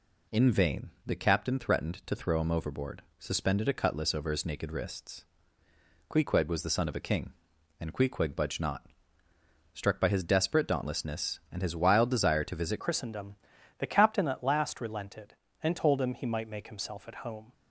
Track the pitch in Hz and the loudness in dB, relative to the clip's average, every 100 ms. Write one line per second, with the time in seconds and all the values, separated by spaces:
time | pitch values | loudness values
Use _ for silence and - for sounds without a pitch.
0 | _ _ _ 110 127 101 85 71 90 _ | _ _ _ 4 6 6 4 2 -8 _
1 | - 90 - 98 - 131 - 95 78 87 | -6 0 4 4 2 -4 2 0 0 -6
2 | - - - 80 80 82 76 71 71 - | -6 -4 0 0 2 0 0 -6 -8 -8
3 | _ _ - - 95 98 117 139 87 73 | _ _ -6 -2 0 2 0 0 -2 0
4 | 78 78 76 76 82 73 78 78 62 - | -2 -2 -2 -4 -4 -6 -4 -6 -6 -10
5 | - - _ _ _ _ _ _ _ _ | -16 -20 _ _ _ _ _ _ _ _
6 | _ 156 151 87 78 82 82 - 80 73 | _ 0 4 2 2 -2 -2 -2 -2 -4
7 | - 98 - - _ _ _ _ 80 - | -2 -2 -4 -14 _ _ _ _ -8 0
8 | - - 78 73 73 - 80 69 - _ | 0 2 -2 0 -4 -2 -4 -4 -12 _
9 | _ _ _ _ _ _ _ - 101 - | _ _ _ _ _ _ _ -2 0 2
10 | 92 98 87 95 - 156 160 85 - 76 | 2 2 2 2 4 0 2 -2 0 -4
11 | 78 76 - - _ 87 90 82 87 104 | -4 -6 -6 -8 _ -4 -4 2 4 6
12 | 123 123 92 78 76 80 85 107 - - | 4 2 2 2 0 -4 -2 -2 -2 -4
13 | 117 107 101 - _ _ - _ 135 - | -6 -8 -10 -16 _ _ -20 _ 0 4
14 | 220 - 160 - 127 151 143 - 113 107 | 4 4 0 0 0 0 -2 -4 -6 -6
15 | 98 - 104 _ _ _ 160 175 156 135 | -8 -12 -16 _ _ _ -4 2 2 2
16 | 127 127 123 113 110 104 - 104 - 104 | 0 -2 -2 -2 -4 -10 -10 -12 -10 -10
17 | - - 123 110 110 _ _ | -12 -10 -10 -10 -14 _ _